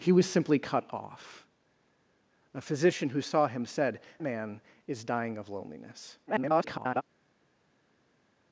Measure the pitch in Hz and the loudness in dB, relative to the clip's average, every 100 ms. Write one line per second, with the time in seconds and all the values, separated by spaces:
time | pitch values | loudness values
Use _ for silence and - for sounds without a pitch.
0 | 175 180 175 175 151 147 - 131 - 104 | 8 6 6 2 4 2 4 -2 -2 -10
1 | 104 - - - _ _ _ _ _ _ | -10 -16 -20 -20 _ _ _ _ _ _
2 | _ _ _ _ _ 135 - 143 175 - | _ _ _ _ _ -14 -6 4 4 4
3 | 147 135 - 160 147 123 120 - 135 107 | -2 -2 0 2 2 0 -4 0 0 0
4 | - - 151 113 107 107 _ _ - 123 | -14 -8 -6 -4 -6 -10 _ _ -10 -8
5 | 113 120 117 107 101 101 - 78 - - | -4 -2 -2 -6 -8 -10 -10 -14 -16 -18
6 | - - - - 269 156 - - 123 135 | -20 -20 -4 -2 2 0 0 -6 -4 -4
7 | - _ _ _ _ _ _ _ _ _ | -6 _ _ _ _ _ _ _ _ _
8 | _ _ _ _ _ | _ _ _ _ _